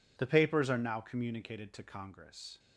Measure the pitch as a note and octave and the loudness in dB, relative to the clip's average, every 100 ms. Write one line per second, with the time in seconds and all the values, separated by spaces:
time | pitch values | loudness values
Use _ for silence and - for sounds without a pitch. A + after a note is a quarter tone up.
0 | _ - B2 D#3 D#3 D#3 C3 B2 A#2 A2 | _ -6 4 6 6 4 4 2 0 -4
1 | - B2 A#2+ A2+ - A2 G#2 - - G2+ | -4 -4 -2 -4 -8 -10 -10 -12 -12 -10
2 | G2 E2+ D#2 - - - _ | -10 -12 -16 -16 -16 -16 _